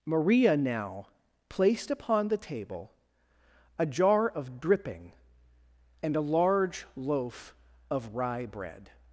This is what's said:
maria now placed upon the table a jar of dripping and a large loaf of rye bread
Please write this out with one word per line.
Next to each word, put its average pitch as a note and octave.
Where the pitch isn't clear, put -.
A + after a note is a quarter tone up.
maria E3
now G#2+
placed G#3+
upon G#3+
the G#3+
table G2
a E3
jar F#3+
of B2+
dripping A#2+
and D#3
a D#3
large F3
loaf C3
of A#2
rye B2
bread G2